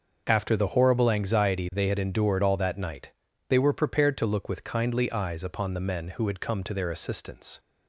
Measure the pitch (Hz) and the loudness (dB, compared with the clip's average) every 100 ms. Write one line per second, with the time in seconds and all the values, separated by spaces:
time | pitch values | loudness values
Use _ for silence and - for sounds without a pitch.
0 | _ _ - 110 - 107 101 127 127 123 | _ _ 0 0 2 2 2 4 4 4
1 | 120 107 98 107 101 92 90 92 98 101 | 2 2 2 2 2 0 -2 0 0 0
2 | 98 101 107 95 98 95 92 90 90 73 | 0 2 2 2 2 2 0 -2 -6 -8
3 | - _ _ _ _ 131 143 135 147 - | -16 _ _ _ _ 2 2 2 0 2
4 | 147 139 110 104 - 95 - 113 120 120 | 0 2 0 0 -2 -8 -4 -2 0 0
5 | 123 110 92 82 90 - 98 92 95 90 | 0 -2 -4 -4 -6 -4 -4 -2 -2 -4
6 | 85 - 107 98 - 107 92 98 87 82 | -6 -4 -4 -2 -4 -4 -2 -2 -2 -2
7 | - 107 - 69 - - _ _ | -4 -4 -6 -10 -8 -10 _ _